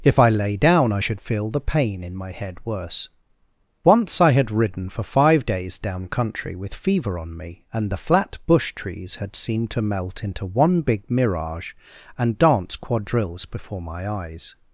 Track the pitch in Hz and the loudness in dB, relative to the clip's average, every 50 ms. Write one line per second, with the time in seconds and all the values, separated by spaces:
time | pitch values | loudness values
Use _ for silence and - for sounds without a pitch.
0 | - 143 - - 123 117 110 104 101 104 104 101 - 160 175 170 135 113 104 98 | 4 4 6 6 6 6 4 2 0 -2 0 2 4 4 6 4 4 2 2 0
1 | 95 - 110 98 - - 117 104 107 110 110 143 - - - 156 135 107 98 92 | -2 -2 -4 -6 -4 -4 -4 -2 -2 -2 -4 -2 -2 0 0 2 0 0 -2 -6
2 | 90 87 90 95 95 95 92 - 101 95 87 - - 113 110 95 87 85 - - | -8 -8 -8 -8 -8 -10 -8 -8 -10 -10 -10 -10 -6 -6 -6 -6 -6 -6 -8 -8
3 | - - _ _ _ _ _ _ _ _ _ _ _ _ _ _ _ 165 208 240 | -8 -10 _ _ _ _ _ _ _ _ _ _ _ _ _ _ _ 6 6 6
4 | 220 - - - 180 160 123 139 131 110 107 110 113 101 - 92 92 90 - - | 4 2 4 6 6 6 6 4 2 2 2 0 0 0 -2 -6 -8 -6 -6 -6
5 | 107 - - 135 143 156 165 151 - - 101 92 90 92 - - - 104 92 92 | -8 0 2 4 6 6 4 4 2 -2 -4 -4 -2 -2 -4 -2 -2 -4 -6 -6
6 | 92 87 - - 120 110 - - - 90 90 90 98 98 - - - 190 196 185 | -8 -4 -2 -2 -2 0 -2 -4 -6 -6 -8 -8 -8 -8 -8 -4 -2 0 0 0
7 | 135 104 90 85 80 80 82 82 85 85 87 _ _ _ - 113 107 98 95 - | 0 -2 -4 -4 -6 -8 -10 -10 -10 -12 -14 _ _ _ -4 -4 -2 -2 -4 -6
8 | - - 165 190 196 - - - - - 165 160 - - - - - 98 87 90 | 2 2 2 2 2 -2 -10 -12 2 4 4 4 4 -2 -6 -6 -8 -8 -10 -8
9 | 92 90 - - 104 95 - - - - 110 110 117 110 - 117 110 104 101 95 | -6 -8 -6 -6 -6 -2 0 0 2 2 0 -2 -2 -2 -2 -2 -2 -2 -2 -2
10 | 90 92 - - - 104 92 - 104 92 92 120 147 175 180 170 151 - 113 101 | -4 -6 -8 -6 -8 -6 -6 -6 -8 -4 2 2 4 4 4 2 2 0 -2 -2
11 | _ - 120 127 127 110 92 80 80 80 80 85 - - - - _ - - - | _ -2 0 0 2 0 0 -2 -4 -6 -6 -8 -10 -12 -14 -18 _ -20 -20 -20
12 | - - - - 123 117 107 - 165 160 135 101 87 - - - - - 120 110 | -20 -18 -6 -2 -2 -2 2 4 4 4 4 2 2 -2 -4 -4 -2 -4 -4 -2
13 | 104 - - 120 104 85 85 87 - - - 107 - - 107 92 85 82 80 87 | -2 0 0 0 -2 -2 -6 -10 -10 -8 -8 -10 -8 -8 -10 -10 -8 -8 -8 -6
14 | 92 104 107 101 87 80 80 85 - - - _ _ _ | -6 -6 -6 -6 -8 -10 -8 -8 -10 -10 -10 _ _ _